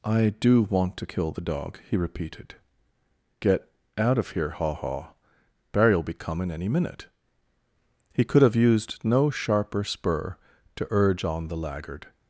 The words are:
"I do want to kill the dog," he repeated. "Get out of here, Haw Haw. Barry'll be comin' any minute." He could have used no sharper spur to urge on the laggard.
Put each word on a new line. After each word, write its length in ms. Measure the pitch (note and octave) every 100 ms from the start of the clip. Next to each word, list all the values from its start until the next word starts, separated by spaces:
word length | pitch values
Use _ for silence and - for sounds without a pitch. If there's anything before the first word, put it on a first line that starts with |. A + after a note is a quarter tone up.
"I 260 | G#2+ A2+ A2
do 340 | G#2 B2 B2
want 340 | G2+ F#2+ F#2 -
to 80 |
kill 280 | - - D#2+
the 80 | D#2
dog," 380 | E2+ D2 E2 - -
he 60 | G2
repeated. 580 | F2 - D#2+ - - - _ _ _ _ _ _ _ _
"Get 300 | G2+ F#2 _ _ _ -
out 200 | A2+ B2+
of 120 | F#2+
here, 200 | F#2 D#2
Haw 240 | - D#2
Haw. 420 | D2 C2+ C2+ D2 _ _ _ _ _ _
Barry'll 300 | G2+ A2+ F#2
be 120 | E2
comin' 360 | E2 - D#2+ F2+
any 180 | D#2+ F#2
minute." 400 | D#3 E3+ - - _ _ _ _ _ _ _ _ _ _
He 100 | -
could 180 | A#2 D3
have 140 | C3+ A2+
used 480 | A#2+ A2+ - -
no 260 | A2 B2 D3
sharper 540 | - - G#2 G2+ G2+
spur 520 | G2+ - F#2+ D#2 F2 - _ _ _ -
to 120 | -
urge 340 | G#2 G2 F#2
on 240 | F2+ D#2+ E2
the 80 | E2
laggard. 520 | D#2+ C#2+ D2+ C#2+ - _